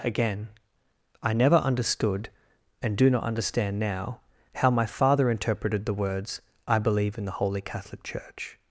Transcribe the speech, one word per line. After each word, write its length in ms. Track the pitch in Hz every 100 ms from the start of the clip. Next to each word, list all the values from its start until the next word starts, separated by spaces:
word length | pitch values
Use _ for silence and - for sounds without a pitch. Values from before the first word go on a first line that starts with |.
Again, 460 | 127 107 113 101 107 _ _ _ _ _ _ _
I 120 | 113
neVer 300 | 113 131 165
understood, 680 | 135 123 113 - 110 98 110 _ _ _ _ _
and 160 | 117 104
do 120 | 131
not 140 | 127
understand 560 | - 113 - - 101 101
now, 420 | 107 95 98 117 _ _ _
how 160 | - 131
my 140 | 120
father 440 | 110 - 135 143 127
interpreted 560 | 110 - 104 107 104
the 80 | 104
words 480 | 104 98 95 98 - _ _ -
"I 120 | 113
believe 380 | 110 104 104 101
in 80 |
the 60 | 98
Holy 300 | - 101 98
Catholic 400 | - 98 - -
Church." 540 | - - - - - - _